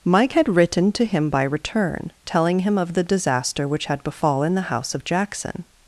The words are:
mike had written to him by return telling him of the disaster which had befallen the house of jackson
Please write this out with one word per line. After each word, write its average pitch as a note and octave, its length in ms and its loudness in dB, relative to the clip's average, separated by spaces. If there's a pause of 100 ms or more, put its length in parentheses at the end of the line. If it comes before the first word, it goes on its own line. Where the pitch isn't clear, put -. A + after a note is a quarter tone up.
mike G3 300 4
had D#4+ 160 2
written F3 460 4
to A#3+ 120 0
him D3+ 240 0
by C#3 140 0
return D#3 720 -2 (120)
telling F3 360 2
him G3+ 180 0
of F3 140 -2
the F3+ 100 0
disaster D3 640 -2
which D3 200 -4
had C#3+ 160 -4
befallen D3+ 520 0
the F#3+ 80 -2
house B2+ 320 -6
of C3+ 80 -6
jackson - 640 -6 (220)